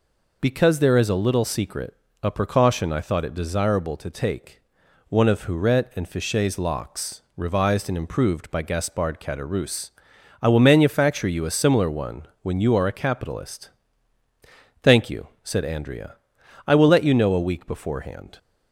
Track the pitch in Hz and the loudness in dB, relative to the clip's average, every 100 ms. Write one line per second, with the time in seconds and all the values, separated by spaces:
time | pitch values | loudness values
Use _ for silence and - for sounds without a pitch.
0 | _ _ _ _ 135 - 170 156 143 127 | _ _ _ _ -4 2 2 4 4 4
1 | 107 92 110 123 110 - 98 69 60 _ | 2 0 0 0 -2 -4 -6 -6 -12 _
2 | _ _ 104 - 101 131 123 - 87 78 | _ _ -6 -4 -2 4 2 2 -4 -4
3 | - 90 76 85 85 98 104 101 82 73 | -4 -4 -4 -6 -4 -2 0 -2 -4 -10
4 | 87 - 110 67 - _ _ _ _ _ | -12 -6 -6 -6 -12 _ _ _ _ _
5 | _ 107 113 98 - 85 104 127 - - | _ 2 2 2 -2 -2 0 0 -2 -8
6 | 87 92 - 110 101 95 87 69 57 - | -8 -8 -4 -2 -2 -2 -4 -4 -8 -12
7 | - - _ - 87 95 98 101 - 87 | -12 -12 _ -8 -4 0 0 0 -2 -6
8 | 82 - 120 80 - 85 80 85 - - | -4 -2 0 -2 -6 -8 -4 -6 -6 -4
9 | 82 76 - 69 69 95 78 - - _ | -6 -6 -10 -10 -6 -6 -4 -10 -12 _
10 | _ _ _ _ 117 117 127 151 147 - | _ _ _ _ 2 6 6 6 4 2
11 | 143 - 101 85 80 - 143 127 85 76 | 0 0 -4 -2 -4 0 2 2 0 -2
12 | 62 57 82 _ 95 92 113 107 95 - | -8 -12 -18 _ -6 0 2 2 0 -2
13 | 139 123 82 57 - - - _ _ _ | -4 -4 -8 -10 -12 -18 -20 _ _ _
14 | _ _ _ _ _ - _ _ 139 120 | _ _ _ _ _ -20 _ _ 6 6
15 | - 57 50 _ - 104 73 78 71 58 | 4 -12 -12 _ -6 -4 -4 -6 -8 -12
16 | 52 - _ _ _ - - 147 151 170 | -14 -18 _ _ _ -14 2 4 6 6
17 | 151 127 104 92 87 87 - 85 - 67 | 4 2 2 2 -2 -4 -8 -10 -8 -8
18 | - 50 - - _ _ _ | -10 -16 -18 -20 _ _ _